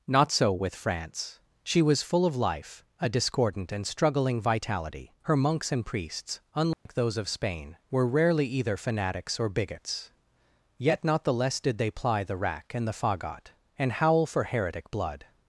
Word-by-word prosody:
Not 140 +2 +6
so 100 - +5
with 95 0 -2
France. 80 -2 -5 0.2
She 170 - +4
was 150 -3 +5
full 175 +1 +2
of 170 -6 +1
life, 120 -4 -3 0.2
a - - +1
discordant 95 -4 +1
and 100 -1 -5
struggling 130 - +2
vitality. 95 - -2
Her 155 - +3
monks 150 +4 +1
and 125 -7 -1
priests, 100 -7 -5 0.2
unlike 160 +2 -1
those 115 -3 0
of 105 -5 -2
Spain, 80 -7 -4
were 130 -1 +3
rarely 155 +2 +4
either 120 -5 -1
fanatics 95 -6 -2
or 115 -2 +1
bigots; 95 - -4 0.7
yet 155 +5 +2
not 155 -1 +2
the 140 - +2
less 130 +2 +1
did 135 -6 0
they 110 -2 0
ply 110 -4 0
the 95 0 -5
rack 90 -5 -4
and 120 -2 -2
the 110 - -4
fagot, - - -3 0.3
and 135 -3 +1
howl 160 +7 +5
for 140 - -1
heretic - - -3
blood. - - -5
120 Hz, 175 wpm, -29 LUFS, 100-145 Hz, 0.7 s, Not